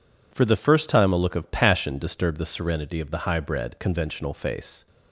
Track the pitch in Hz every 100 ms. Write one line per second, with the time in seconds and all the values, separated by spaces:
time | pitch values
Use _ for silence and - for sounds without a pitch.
0 | _ _ _ - 110 110 - 151 - 123
1 | 98 90 87 85 - - 113 90 - 69
2 | 82 - 87 78 82 - 85 80 76 85
3 | 76 78 - 82 73 71 60 - 95 85
4 | 78 - 71 - 69 - - - - _
5 | _